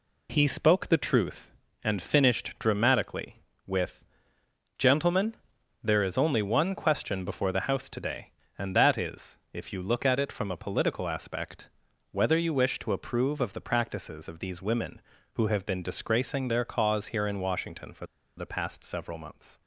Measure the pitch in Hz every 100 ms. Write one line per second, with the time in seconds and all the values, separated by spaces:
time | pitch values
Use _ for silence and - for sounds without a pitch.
0 | _ _ - - 143 - 156 185 - 156
1 | - 123 82 - - _ _ _ 110 104
2 | - 147 131 113 - - 113 101 120 123
3 | - 90 - - _ _ - 95 87 -
4 | _ _ _ _ _ _ _ - 127 151
5 | 170 180 220 - _ _ _ _ 107 107
6 | 95 110 156 123 101 120 180 190 - 147
7 | - 95 92 - 95 92 - 135 - -
8 | 87 64 - _ _ - 98 92 139 123
9 | 85 82 - - _ 90 - 95 92 120
10 | 135 127 143 - 104 90 - 104 139 -
11 | 90 80 - 82 85 - - _ _ _
12 | _ 98 117 160 170 139 131 - - 95
13 | - 120 131 147 117 107 - 120 117 101
14 | - 78 80 82 95 85 95 117 80 -
15 | _ _ _ - 107 104 95 92 87 -
16 | - 113 - 139 131 120 120 - 107 107
17 | - 110 104 101 95 92 104 - 80 85
18 | 87 _ _ - 87 - 90 - - 90
19 | 82 82 80 - - -